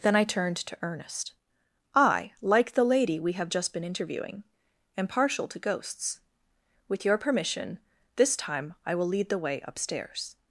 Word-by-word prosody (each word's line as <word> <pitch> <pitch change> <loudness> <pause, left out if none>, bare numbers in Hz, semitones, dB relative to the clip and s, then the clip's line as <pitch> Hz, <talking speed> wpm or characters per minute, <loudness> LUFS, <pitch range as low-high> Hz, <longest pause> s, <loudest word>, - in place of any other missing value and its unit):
Then 210 -1 +5
I 210 - +8
turned 180 -5 0
to - - -6
Ernest" 170 -2 -6 0.6
I, 275 -5 +6
like 225 +3 +5
the 255 - +5
lady 245 -10 +3
we 175 +2 -1
have 175 -2 -4
just 180 0 0
been 170 - -5
interviewing, 185 +3 -6 0.5
am 190 0 -1
partial 260 +7 +1
to - - -11
ghosts. - - -3 0.7
With 195 +1 -4
your 205 +1 +5
permission, 280 +3 -1 0.4
this 265 +2 +6
time 150 - -5
I 170 - 0
will 175 0 0
lead 195 +2 -1
the 200 - +1
way 140 -6 -3
upstairs." - - -5
195 Hz, 165 wpm, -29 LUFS, 175-230 Hz, 0.7 s, I